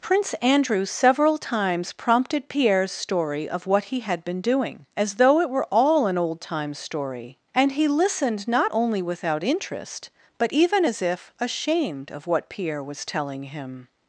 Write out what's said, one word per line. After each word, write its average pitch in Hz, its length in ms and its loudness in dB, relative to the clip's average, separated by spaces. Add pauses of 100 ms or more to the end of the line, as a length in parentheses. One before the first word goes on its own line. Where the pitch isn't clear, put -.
Prince 392 400 0
Andrew 247 440 2
several 294 520 4
times 185 560 -2
prompted 254 560 0
Pierre's 196 420 2
story 156 560 -2
of - 200 -6
what 202 180 2
he 262 140 -4
had 202 260 -4
been 180 160 -4
doing, 202 460 -2 (100)
as 202 180 -2
though 262 240 6
it 330 100 0
were 262 220 -2
all 269 360 4
an 185 100 0
old 165 240 -2
time 151 320 -6
story, 131 640 -8 (160)
and 269 200 2
he 302 140 2
listened 285 600 0
not 262 240 0
only 220 300 0
without 170 420 -2
interest - 680 -4 (300)
but 233 140 0
even 349 340 4
as 247 180 0
if 180 380 -2
ashamed 240 720 -2
of 143 160 -10
what 170 220 0
Pierre 156 340 -4
was 143 220 -10
telling 143 400 -6
him. 131 420 -12 (220)